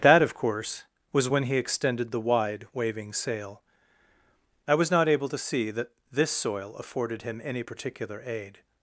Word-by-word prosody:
That, 155 +4 +11
of - - +1
course, 110 -2 -3 0.3
was 135 -3 +4
when 140 +1 +3
he 135 +1 +1
extended 120 -1 0
the 120 - -2
wide, 110 -3 +1
waving 110 -4 -3
sail. 105 -1 -4 1.0
I 145 - +6
was 170 +2 +3
not 165 -2 +6
able 140 -2 +3
to 145 - -4
see 120 -6 -1
that 120 +2 -4 0.2
this 150 +4 +3
soil 100 -9 -2
afforded 115 -4 -5
him 115 -1 -7
any 125 -4 -4
particular 105 -2 -8
aid. 105 -4 -7
120 Hz, 170 wpm, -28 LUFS, 110-140 Hz, 1.0 s, That